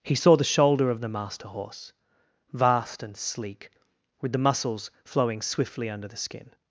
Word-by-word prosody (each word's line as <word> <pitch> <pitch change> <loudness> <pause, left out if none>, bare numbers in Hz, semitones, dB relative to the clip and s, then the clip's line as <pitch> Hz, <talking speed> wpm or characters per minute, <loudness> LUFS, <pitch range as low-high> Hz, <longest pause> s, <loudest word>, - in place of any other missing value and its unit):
He 145 - 0
saw 165 +5 +9
the 145 - +1
shoulder 140 -3 +5
of 120 -2 -2
the 115 - -5
Master 105 -2 -8
Horse, - - -11 0.6
vast 125 -3 +2
and 105 -2 -12
sleek, 100 0 -7 0.5
with 130 - -5
the 135 - 0
muscles 125 -6 0 0.2
flowing 115 -5 -1
swiftly 120 -2 -3
under 105 0 -9
the - - -18
skin. - - -8
120 Hz, 170 wpm, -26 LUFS, 110-135 Hz, 0.6 s, saw